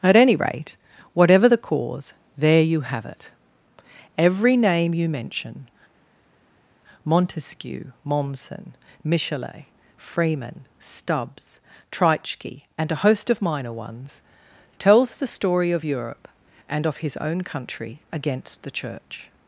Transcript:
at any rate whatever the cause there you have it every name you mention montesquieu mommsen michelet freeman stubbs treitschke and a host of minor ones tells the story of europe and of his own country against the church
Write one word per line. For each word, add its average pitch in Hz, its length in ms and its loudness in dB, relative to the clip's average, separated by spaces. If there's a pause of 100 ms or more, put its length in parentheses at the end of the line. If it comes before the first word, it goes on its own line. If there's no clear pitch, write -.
at 190 120 6
any 240 200 8
rate - 420 -6 (360)
whatever 185 340 6
the 233 120 6
cause 131 560 -6 (240)
there 156 240 4
you 160 200 0
have 120 220 -6
it - 260 -16 (880)
every 196 400 4
name 170 380 2
you 165 140 0
mention 131 600 -8 (1400)
montesquieu 156 880 -2 (120)
mommsen 143 720 -6 (300)
michelet 151 600 -4 (320)
freeman 151 720 -4 (140)
stubbs - 800 -8 (320)
treitschke - 680 -2 (140)
and 160 140 -4
a 170 160 -2
host 208 260 2
of 233 120 0
minor 143 300 -4
ones 113 480 -14 (580)
tells 226 380 6
the 269 100 -4
story 180 440 0
of 165 160 -2
europe 123 440 -6 (420)
and 151 160 -2
of 151 120 -2
his 147 180 -6
own 165 260 -4
country 123 580 -10 (120)
against 135 500 -6
the - 80 -12
church - 640 -12 (160)